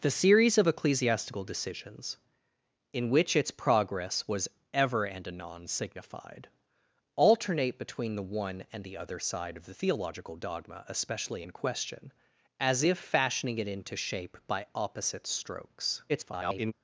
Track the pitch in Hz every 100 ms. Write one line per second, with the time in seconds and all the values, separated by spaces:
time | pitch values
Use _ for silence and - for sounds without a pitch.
0 | 147 - 185 214 233 214 170 - 147 135
1 | 117 110 - 101 98 92 - 90 - 104
2 | - - _ _ _ _ _ _ _ 123
3 | 120 139 175 156 - - - 113 101 95
4 | 92 - - 104 - _ _ 139 135 120
5 | 101 95 90 90 85 85 87 - 104 92
6 | - - 50 - - _ _ _ _ _
7 | _ - 165 226 - 160 127 - 117 -
8 | 117 104 95 104 98 92 - 107 92 92
9 | 85 87 - 92 87 85 85 92 190 131
10 | 85 85 - 82 90 85 82 90 - -
11 | - 110 - 101 85 - 131 117 - -
12 | 135 _ _ _ _ _ 135 127 156 180
13 | - 143 131 - 131 113 104 98 - 98
14 | - 98 90 - - 98 104 120 104 -
15 | - 98 - - - 90 - _ - -
16 | _ 147 - 90 90 98 110 -